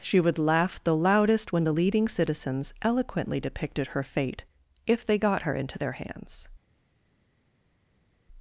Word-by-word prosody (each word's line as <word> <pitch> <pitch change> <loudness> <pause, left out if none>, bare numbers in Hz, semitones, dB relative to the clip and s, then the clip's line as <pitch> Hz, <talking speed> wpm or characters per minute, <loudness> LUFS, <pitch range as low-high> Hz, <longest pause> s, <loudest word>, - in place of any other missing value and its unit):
She 190 - +3
would 170 -2 +2
laugh 160 +3 +2
the 165 -2 +3
loudest 210 +5 +4
when 170 -1 +3
the 160 - +2
leading 195 +8 +3
citizens 150 - -2
eloquently 225 - -1
depicted 145 -1 -5
her 140 - -3
fate 135 -1 -4 0.4
if 230 +1 +2
they 210 -1 +3
got 205 -2 +2
her 145 -5 -2
into 135 0 -5
their - - -3
hands. - - -9
170 Hz, 145 wpm, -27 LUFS, 150-210 Hz, 0.4 s, loudest